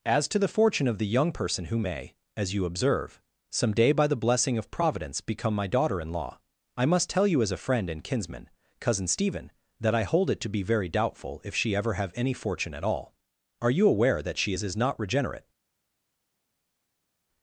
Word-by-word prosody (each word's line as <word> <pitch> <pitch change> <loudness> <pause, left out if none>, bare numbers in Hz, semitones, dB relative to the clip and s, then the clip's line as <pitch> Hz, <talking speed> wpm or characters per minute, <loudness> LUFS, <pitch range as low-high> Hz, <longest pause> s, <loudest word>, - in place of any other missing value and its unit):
"As 145 0 +3
to 205 - +1
the 200 - +3
fortune 215 - +3
of 115 -4 -1
the 110 - -1
young 130 +10 +2
person 90 0 -2
who 115 - -2
may, 90 - -4 0.2
as 100 -2 -2
you 95 -3 0
observe, 90 +1 -1 0.3
some 110 -4 +1
day 115 +6 +6
by 150 0 +4
the 150 - +1
blessing 125 +2 +2
of 110 - -5
Providence 70 +2 -1
become 110 -1 -3
my 100 -1 -1
daughter 95 -1 +1
in 80 +1 -8
law, 80 -7 -6 0.4
I 125 - +2
must 175 +3 +3
tell 190 +2 +3
you 160 - +3
as 105 - +1
a 95 - -3
friend 120 -9 -1
and 80 -2 -8
kinsman, - - -5 0.3
cousin 100 -6 -1
Stephen, 195 - -1 0.3
that 110 0 +2
I 110 - +2
hold 180 +3 +2
it - - -1
to 110 - -3
be 100 -1 -2
very 105 -1 0
doubtful - - -3
if - - -7
she 110 - +2
ever 105 +2 0
have 100 -4 -3
any 125 +2 -1
fortune - - -4
at - - -9
all. - - -3 0.4
Are 120 +1 +3
you 205 +10 +5
aware 120 - +3
that - - -6
she 100 - +1
is 95 - -2
is 100 -1 -4
not 125 +3 0
regenerate?" 105 -4 -2
110 Hz, 210 wpm, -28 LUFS, 95-130 Hz, 0.4 s, day